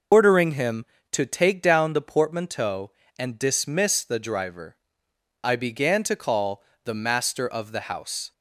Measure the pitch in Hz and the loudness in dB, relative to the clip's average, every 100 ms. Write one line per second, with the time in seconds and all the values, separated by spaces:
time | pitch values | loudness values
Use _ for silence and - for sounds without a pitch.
0 | _ 214 202 185 170 143 123 113 - _ | _ 8 8 6 4 0 -2 -4 -10 _
1 | _ - 139 - 180 190 175 160 160 151 | _ -4 -4 2 2 4 4 4 2 -2
2 | - 151 156 170 175 - 110 98 98 _ | 0 0 0 -2 -8 -4 -4 -4 -10 _
3 | _ - 127 113 135 131 - 156 202 - | _ -10 -10 -2 -2 -2 -2 -2 0 -2
4 | - 117 110 101 92 87 82 _ _ _ | -2 -6 -4 -4 -6 -10 -18 _ _ _
5 | _ _ _ _ 123 123 123 113 143 202 | _ _ _ _ -2 -2 -2 -2 0 0
6 | 214 214 - 110 101 101 _ _ - 107 | 0 -4 0 0 -2 -6 _ _ -8 -4
7 | 113 120 - - 127 117 107 107 - 87 | -2 0 -2 -4 -4 -6 -6 -10 -8 -10
8 | - - - _ | -8 -10 -12 _